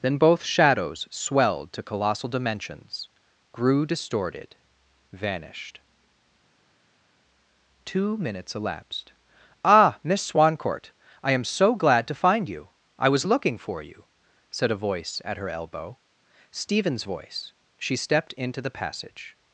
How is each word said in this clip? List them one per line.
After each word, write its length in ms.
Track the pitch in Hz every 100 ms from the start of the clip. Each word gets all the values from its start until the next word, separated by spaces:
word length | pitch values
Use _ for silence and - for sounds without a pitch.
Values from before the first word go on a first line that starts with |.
Then 160 | 131 139
both 260 | 156 170
shadows 640 | - - 151 117 82 82 -
swelled 600 | - - 135 117 78 76
to 100 | -
colossal 460 | - 104 104 107 120
dimensions 800 | 123 123 107 - 76 - - - _ _ _ _
grew 340 | - 127 139
distorted 680 | 151 165 - 113 87 71 - _ _ _ _ _ _
vanished. 680 | 92 101 92 76 - - - _ _ _ _ _ _ _ _ _ _ _ _ _ _ _ _ _ _ _ _
Two 340 | - 190 202 220
minutes 380 | 143 95 - 107
elapsed. 560 | 104 78 - - - _ _ _ _ _
'Ah, 340 | 170 214 185 117
Miss 200 | 151 196
Swancourt! 680 | - 156 156 160 107 78 - _ _ -
I 100 | -
am 120 | 131
so 320 | 120 - 196 226
glad 320 | 156 120 117
to 60 |
find 340 | 143 180 220 147
you. 220 | 78 73 _ _ _
I 120 | 131
was 160 | 139 185
looking 320 | 247 175 110
for 240 | - 85
you,' 240 | 78 - _ _ _ _ _
said 220 | - 123
a 140 | 104 104
voice 340 | 90 82 - -
at 100 | 98
her 140 | 95
elbow 480 | 82 82 80 85 117 _ _ _ _ _
Stephen's 540 | - - 208 196 120
voice. 500 | 98 85 - - - _ _ _
She 200 | - 156
stepped 360 | - 151 -
into 280 | - 127 127
the 80 | 127
passage. 680 | - 82 - - - - _ _